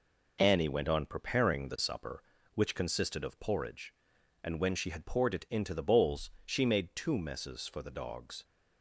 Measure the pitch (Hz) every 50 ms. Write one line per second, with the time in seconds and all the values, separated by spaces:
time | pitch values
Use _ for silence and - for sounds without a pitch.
0 | _ _ _ _ _ _ _ - 101 101 98 87 80 76 67 73 76 82 78 78
1 | 73 - - - - - - 123 120 98 78 69 69 67 65 - - - - -
2 | - 58 - - _ _ _ _ _ _ _ - 104 - - - 92 85 - -
3 | 95 - - 80 69 67 - _ - - 104 85 64 58 - - - - _ _
4 | _ _ _ _ _ _ _ _ - 85 82 78 90 92 92 - - 90 80 80
5 | - - - 123 127 120 - 85 - _ 117 107 101 - 90 - 71 87 110 120
6 | 92 76 71 - - - - - - - - - 131 120 110 101 92 - _ -
7 | - 170 151 104 82 73 67 - - 69 64 - - - - 76 64 71 65 73
8 | 64 60 57 60 60 - - - - _ _ _ _ _ _ _